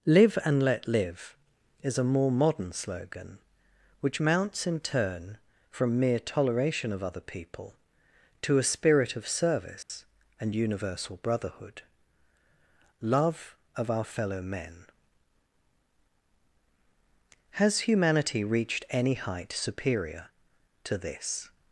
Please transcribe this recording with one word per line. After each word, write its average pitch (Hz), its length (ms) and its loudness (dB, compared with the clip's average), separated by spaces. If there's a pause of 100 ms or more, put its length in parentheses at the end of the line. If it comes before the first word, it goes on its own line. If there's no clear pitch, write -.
"Live 190 380 8
and 143 200 2
let 131 240 0
live" 95 500 -2 (460)
is 135 160 -2
a 127 40 2
more 135 280 2
modern 123 420 0
slogan, 92 640 -10 (640)
which - 200 -2
mounts 175 480 0
in 170 140 -2
turn 95 580 -4 (320)
from 120 300 0
mere 123 200 2
toleration 127 720 0
of 95 100 -4
other 90 160 -6
people 95 560 -14 (680)
to 139 160 2
a 131 60 4
spirit 147 540 4
of 110 100 -10
service - 800 -4 (340)
and 110 160 -2
universal 104 640 -4
brotherhood. - 680 -6 (1160)
Love 143 560 0 (180)
of 117 160 -4
our 110 140 0
fellow 98 360 -4
men 90 460 -10 (2750)
has 208 280 2
humanity 156 640 4
reached 113 460 0
any 127 240 2
height 90 380 -6
superior 90 760 -4 (560)
to - 120 -2
this? - 540 -8 (220)